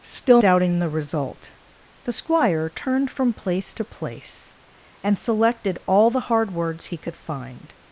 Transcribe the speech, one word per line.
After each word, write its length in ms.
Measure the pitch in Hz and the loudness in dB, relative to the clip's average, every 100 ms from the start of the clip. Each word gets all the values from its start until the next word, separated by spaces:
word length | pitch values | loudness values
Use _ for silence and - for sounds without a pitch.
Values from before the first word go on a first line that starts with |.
Still 420 | - - - 240 | -12 -6 4 6
doubting 400 | 208 180 180 175 | 8 4 4 2
the 100 | 170 | 0
result, 600 | 156 147 160 135 - - - - _ - - | -2 -4 -4 -4 -8 -18 -20 -20 _ -20 -10
the 100 | - | -6
Squire 580 | - - 330 240 160 160 | -6 0 2 2 2 -2
turned 380 | - - 262 269 | -4 -2 0 -2
from 240 | - 247 | 0 0
place 400 | 220 196 180 - | 0 -2 -2 -4
to 120 | - | -8
place 720 | 214 - 143 120 - - - - - - - - | -8 -6 -8 -8 -14 -16 -18 -20 -20 -20 -20 -6
and 140 | 202 202 | -2 0
selected 600 | - 214 226 240 196 170 - | 0 2 2 2 -4 -4 2
all 240 | 190 226 | 4 4
the 100 | 240 | 2
hard 320 | - 226 214 | 0 0 0
words 340 | 170 165 165 - | -2 -4 -6 -8
he 100 | 165 | -8
could 200 | - - | -8 -10
find. 560 | - 139 123 123 - - - | -10 -8 -10 -14 -20 -20 -20